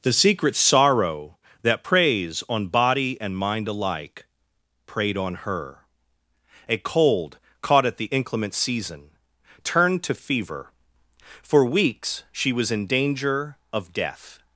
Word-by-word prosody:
The 130 - +2
secret 180 - +4
sorrow 90 - +4 0.2
that 115 -1 +1
preys 105 - +2
on 110 -5 -3
body 130 +2 +1
and 100 -3 -6
mind 105 +2 -3
alike 95 -8 -6 0.6
preyed 105 -2 -2
on 95 -2 -4
her. - - -8 0.9
A - - +1
cold, - - +1 0.2
caught 140 -2 +5
at - - -2
the 110 - -6
inclement 115 -6 -3
season, 95 - -3 0.5
turned 175 +1 +2
to - - -2
fever. 120 -10 -5 0.7
For 145 -3 +4
weeks 120 - -1
she 130 - -1
was 120 -1 -1
in 105 -2 -2
danger 140 +3 -1 0.2
of 95 -5 -6
death. - - -6
115 Hz, 130 wpm, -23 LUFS, 100-135 Hz, 0.9 s, caught